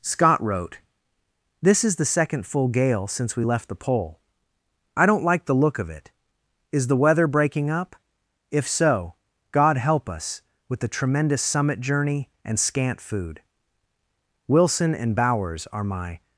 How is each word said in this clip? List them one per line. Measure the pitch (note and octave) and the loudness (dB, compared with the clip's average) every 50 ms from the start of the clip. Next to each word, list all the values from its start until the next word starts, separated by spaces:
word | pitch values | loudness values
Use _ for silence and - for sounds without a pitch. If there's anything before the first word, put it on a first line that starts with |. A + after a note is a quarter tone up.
| - | -6
Scott | - - - E3+ D#3+ D#3 - | -8 0 4 4 4 4 2
wrote: | - G#2+ G2+ F2+ F2 - - - _ _ _ _ _ _ _ _ _ _ _ _ _ _ _ _ | 0 -4 -4 -4 -6 -8 -12 -20 _ _ _ _ _ _ _ _ _ _ _ _ _ _ _ _
"This | - F3+ G#3 - - | 2 2 4 4 2
is | A3 F3 | -2 0
the | - D3+ | 0 -2
second | - - F3 D#3+ - - C3+ F#2+ | 0 2 0 0 0 -2 -8 -8
full | - - C#3+ C3 B2+ | -4 -2 0 0 2
gale | A2 B2 C3 C3 A#2+ G2+ F#2+ | 2 2 2 2 2 0 -2
since | G2+ - - B2 A2+ - | -6 -6 -6 -6 -4 -4
we | A#2+ A#2 | -2 0
left | A#2 A#2+ A#2 - | 0 0 -2 -4
the | - F#2+ | -8 -14
Pole. | - - - B2+ A2+ F2+ D#2+ D#2+ _ _ _ _ _ _ _ _ _ _ _ _ _ _ _ _ | -8 -2 -2 -2 -2 -2 -6 -10 _ _ _ _ _ _ _ _ _ _ _ _ _ _ _ _
I | - E3+ | 2 4
don't | G3+ G#3+ E3+ - | 4 4 2 2
like | F3 F3 E3+ _ | 0 0 0 _
the | - C#3 | 0 2
look | C3 D3 D3+ - | 4 4 2 0
of | - F#2+ D#2+ | -2 -8 -8
it. | D#2+ D2+ _ - _ _ _ _ _ _ _ _ _ _ _ _ | -10 -16 _ -20 _ _ _ _ _ _ _ _ _ _ _ _
Is | - C#3+ B2+ | -4 -2 0
the | A#2+ C#3 | 2 2
weather | B2 C#3 D3+ D#3+ E3 E3+ | 4 4 4 4 4 2
breaking | D3 C3+ D3 D3 C#3+ - D3+ C#3+ D3 | 2 2 0 0 0 0 -2 -2 -2
up? | D#3 E3+ F3+ _ - _ _ _ _ _ _ _ _ _ _ _ | -2 -4 -6 _ -14 _ _ _ _ _ _ _ _ _ _ _
If | - D3 - | -4 -2 -2
so, | - - - E3 D#3 B2+ G2 F2 E2 - _ _ _ _ _ _ _ | -2 0 2 2 2 2 2 -2 -8 -14 _ _ _ _ _ _ _
God | - C#3+ C#3+ D#3 D3+ | 2 4 4 4 2
help | C3 A2+ D3+ D#3+ D3 _ - | 2 0 0 0 0 _ -6
us, | E2+ D#2 - - - - _ _ _ _ _ _ | -10 -8 -8 -10 -12 -14 _ _ _ _ _ _
with | B2+ - | -6 -4
the | - | -4
tremendous | A2+ - - C#3+ C3 C3+ D3 D#3 D3+ C#3+ B2+ | -6 -4 -2 -2 0 0 2 2 0 0 0
summit | - - - D3 C#3+ D3 C3 A2+ | -2 -2 0 0 0 0 -2 -4
journey | B2 C3+ C#3+ C#3+ C#3+ C#3+ C#3+ C#3+ C#3 _ _ _ _ | -4 -2 -2 0 0 0 -2 -4 -6 _ _ _ _
and | A2 A2 | -4 -2
scant | G#2+ - - - C#3 C3 B2+ - - | -2 -2 -2 -2 -2 -2 -2 -4 -6
food. | - - A2+ G2+ F2+ D#2+ D#2 - _ _ _ _ _ _ _ _ _ _ _ _ _ _ _ _ _ _ _ _ _ | -8 -6 -6 -6 -6 -6 -10 -14 _ _ _ _ _ _ _ _ _ _ _ _ _ _ _ _ _ _ _ _ _
Wilson | - C3+ D#3+ F3 E3 - - E3+ D#3+ D#3+ | 2 4 4 4 4 2 0 0 -2 -2
and | - A#2 A#2 G#2+ | -2 -2 -2 0
Bowers | G#2 A#2+ B2 A#2+ G#2+ F#2+ E2+ E2 E2 - | 0 0 0 0 0 -2 -4 -6 -8 -10
are | - - G#2+ G#2 | -10 -8 -6 -4
my | G2+ F#2+ F2+ F2 F2 E2+ E2+ _ _ _ | -4 -4 -6 -6 -8 -10 -14 _ _ _